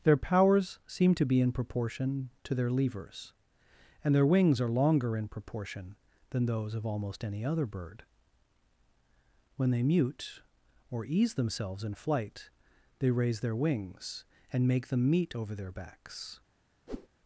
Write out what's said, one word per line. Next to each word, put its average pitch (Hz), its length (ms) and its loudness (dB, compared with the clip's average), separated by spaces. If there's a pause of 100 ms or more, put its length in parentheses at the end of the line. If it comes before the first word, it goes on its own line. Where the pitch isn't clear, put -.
Their 151 140 8
powers 190 680 4
seem 180 280 4
to 147 120 2
be 127 140 4
in 123 100 2
proportion 131 760 -4 (160)
to 135 100 -2
their 123 160 -2
levers; 120 640 -4 (720)
and 147 120 4
their 139 100 6
wings 170 340 6
are 120 120 -2
longer 123 440 2
in 110 120 -4
proportion 101 680 -12 (360)
than 123 160 0
those 110 260 -4
of 110 140 -4
almost 104 360 -4
any 107 220 -6
other 156 220 -2
bird. 95 340 -12 (1600)
When 131 120 0
they 120 140 0
mute, - 580 0 (480)
or 113 160 -8
ease 208 300 0
themselves 104 480 -4
in 107 100 -6
flight, 123 560 -6 (480)
they 131 140 2
raise 120 300 0
their 117 140 -2
wings, 113 680 -4 (260)
and 127 160 2
make 127 200 0
them 123 200 0
meet 165 300 0
over 110 180 -6
their 95 200 -8
backs. - 640 -14 (880)